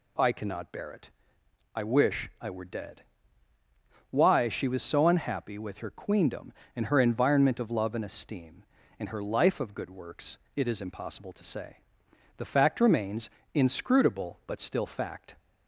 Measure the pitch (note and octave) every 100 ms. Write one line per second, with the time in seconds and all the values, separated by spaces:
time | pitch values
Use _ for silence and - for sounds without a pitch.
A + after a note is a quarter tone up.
0 | _ - B2+ A#2+ G#2 F2 E2+ - D#2 -
1 | - _ _ _ _ _ _ - G#2+ C3
2 | A#2 - - _ A2 F#2 F2+ G2 F2 -
3 | _ _ _ _ _ _ _ _ _ _
4 | _ C3+ E3+ D#3 A#2+ - C3 B2 - D3
5 | D#3+ F3 - F#2 - G#2 G#2+ - A2 -
6 | - G#3 D3+ F2 F#2 - - - A2+ C#3+
7 | A#2+ A#2 C3 C#3+ C3+ A#2+ A2 A#2 A2 A2+
8 | G#2 - - G2+ E2 E2 _ _ _ _
9 | G#2+ G#2+ G2+ A2+ F3 - A2+ G#2 F2+ F#2
10 | E2+ - - - _ - A#2+ G#2+ F#2 -
11 | F2+ - G2 - - G#2+ F2+ - _ _
12 | _ _ _ _ - C#3+ D3 - A#3 C#3
13 | G2 G#2+ - _ _ D#3+ C3 - - C4
14 | D3+ G2 F2 - - G#2 - B2 G#2 -
15 | G2 E2 - - _ _